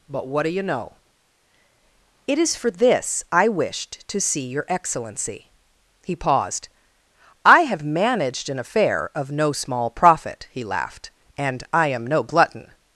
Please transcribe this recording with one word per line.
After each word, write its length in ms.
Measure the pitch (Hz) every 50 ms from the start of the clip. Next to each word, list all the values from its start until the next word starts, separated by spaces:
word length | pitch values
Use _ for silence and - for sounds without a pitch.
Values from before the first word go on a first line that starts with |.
| _ -
But 180 | 139 131 -
what 160 | 131 135 147 151
do 60 | 160
you 140 | 175 190 196
know?" 300 | 190 147 120 98 78 _ _ _ _ _ _ _ _ _ _ _ _ _ _ _ _ _ _ _ _ _ _ _ _ _ _ _
"It 120 | - 285 294
is 160 | 339 302 -
for 160 | - - 233
this 520 | 175 175 233 254 185 110 - - - - - _
I 160 | - 175 196
wished 600 | 233 214 165 127 95 - - - _ - - -
to 120 | - - 202
see 280 | - - - 156 131
your 180 | 123 123 143 -
Excellency." 840 | - 185 180 - - - 135 117 110 104 - - - 101 - _ _ _ _ _ _ _ _ _ _ _ _ _
He 120 | - 175
paused. 540 | - - 165 143 123 101 90 - - - - _ _ _ _ _ _ _ _ _ _ _ - _ _ _
"I 160 | 196 254 330
have 220 | 349 262 214 147 147
managed 680 | 151 151 165 202 247 262 208 147 127 113 - - -
an 80 | 135
affair 540 | 131 120 - - 220 202 135 101 80 76 - _
of 160 | 156 139 135
no 220 | 147 147 151 151
small 400 | 139 - - - 127 123 120 117
profit," 560 | _ - 175 175 160 151 - 98 - _ - -
he 140 | _ 131 117
laughed, 480 | 101 95 85 62 - - - - - _ _ _ _ _
"and 260 | - 143 135 127 123 - _
I 180 | - 165 160 147
am 180 | 131 117 117
no 160 | 120 151 151 113
glutton." 480 | 117 147 165 156 - - 113 104 - - _ _ _ _